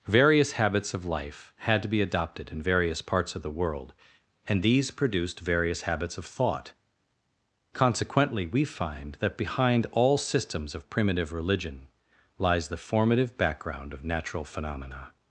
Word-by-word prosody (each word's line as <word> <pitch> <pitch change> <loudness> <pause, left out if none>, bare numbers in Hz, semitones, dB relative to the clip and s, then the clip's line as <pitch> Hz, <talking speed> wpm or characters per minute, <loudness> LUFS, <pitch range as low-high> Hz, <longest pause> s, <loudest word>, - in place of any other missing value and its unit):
Various 140 +6 +7
habits 105 -2 +1
of 90 -2 -7
life 75 -3 -6
had 110 -3 +2
to - - -4
be 110 0 +2
adopted 85 -3 -3
in 80 - -7
various 85 -2 +1
parts - - -1
of - - -8
the 75 - -6
world, 75 -5 -4 0.5
and 100 -4 +1
these 130 +5 +4
produced 95 - -1
various 85 -1 0
habits - - -3
of - - -9
thought. - - -2 1.0
Consequently, 120 -3 +2
we 135 - +2
find 75 - -7
that - - -1
behind 120 -3 +2
all 130 +5 +5
systems 75 - -2
of - - -11
primitive 90 -7 0
religion 85 -5 -3 0.5
lies 85 -4 +2
the 85 - -6
formative 115 +5 +2
background 70 +1 -2
of 70 -2 -13
natural 80 -1 -4
phenomena. 65 -3 -9
90 Hz, 150 wpm, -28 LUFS, 80-115 Hz, 1.0 s, Various